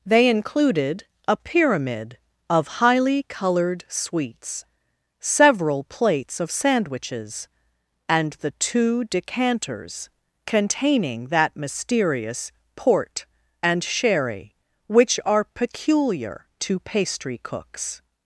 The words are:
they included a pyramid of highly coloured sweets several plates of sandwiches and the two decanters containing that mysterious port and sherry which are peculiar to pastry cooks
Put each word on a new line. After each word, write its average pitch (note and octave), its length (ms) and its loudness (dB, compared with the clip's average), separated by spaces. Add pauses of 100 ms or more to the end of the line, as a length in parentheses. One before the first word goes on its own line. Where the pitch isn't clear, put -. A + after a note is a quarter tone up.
they A3+ 220 6
included G#3+ 760 0 (240)
a G#3 100 2
pyramid C3+ 800 -2 (320)
of E3 300 0
highly B3+ 500 2
coloured F3+ 580 -2
sweets - 800 -6 (540)
several F3 640 4
plates E3+ 560 -2
of E3+ 100 -4
sandwiches C3+ 960 -4 (640)
and D#3+ 240 2
the - 180 -6
two A#3 520 0
decanters G#3+ 1040 -4 (380)
containing G3+ 800 0
that D#3 280 2
mysterious C#3+ 960 -4 (240)
port - 500 0 (360)
and E3+ 220 0
sherry B2+ 720 -2 (320)
which A#3 360 4
are G#3 220 2
peculiar A#3+ 1000 -2 (120)
to F#3 200 -2
pastry D3+ 580 -4
cooks - 640 -10 (240)